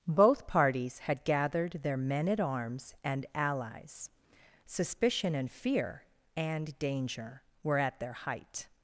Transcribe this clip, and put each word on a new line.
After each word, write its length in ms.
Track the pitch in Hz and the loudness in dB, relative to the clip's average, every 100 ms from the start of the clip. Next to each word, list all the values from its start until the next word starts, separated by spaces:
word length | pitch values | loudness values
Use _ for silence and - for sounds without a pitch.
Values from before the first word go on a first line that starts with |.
| - | 0
Both 400 | 156 214 269 - | 8 8 6 2
parties 520 | 180 143 127 123 - | 4 4 4 -4 -6
had 240 | - 143 | -2 -2
gathered 580 | - 147 143 170 170 165 | 2 2 2 0 -2 -2
their 140 | 147 131 | -2 0
men 300 | 131 143 165 | 0 0 0
at 120 | 214 | 0
arms 560 | 156 127 117 127 - - | 0 -2 -4 -8 -12 -8
and 220 | 143 135 131 | -4 -4 -4
allies. 720 | 151 147 143 113 113 - - - _ _ - - - | -2 0 -2 -6 -10 -18 -16 -18 _ _ -20 -20 -20
Suspicion 680 | - - 170 - 240 - 180 | -10 -4 -4 2 0 2 0
and 140 | 147 131 | -2 -4
fear 520 | - 247 262 104 - - _ _ | -4 0 0 0 -8 -18 _ _
and 420 | - 160 160 151 139 | -6 -2 -2 -6 -4
danger 640 | 143 139 127 - 113 131 _ _ | -2 0 -2 -6 -10 -14 _ _
were 140 | 156 143 | 0 2
at 220 | 135 - | 0 -2
their 140 | 123 | -8
height. 580 | 117 143 123 - - - _ | -6 -8 -8 -10 -14 -14 _